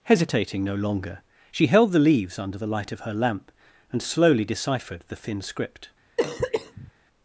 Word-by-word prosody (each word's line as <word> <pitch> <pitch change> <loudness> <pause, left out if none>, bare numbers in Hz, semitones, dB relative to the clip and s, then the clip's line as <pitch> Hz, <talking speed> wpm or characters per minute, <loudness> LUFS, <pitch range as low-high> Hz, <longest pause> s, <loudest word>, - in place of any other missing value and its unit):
Hesitating 165 - +2
no 100 0 -3
longer, 100 -1 -4 0.3
she - - +3
held 215 +2 +7
the 170 - +5
leaves 110 - +4
under 100 -1 -7
the 110 - -6
light 105 -2 -4
of - - -9
her 115 - -7
lamp 110 -2 -2 0.4
and 120 - -2
slowly 160 -9 +4
deciphered 115 - -4
the - - -10
thin 105 -4 -7
script. 95 - -8
110 Hz, 155 wpm, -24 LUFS, 100-150 Hz, 0.4 s, held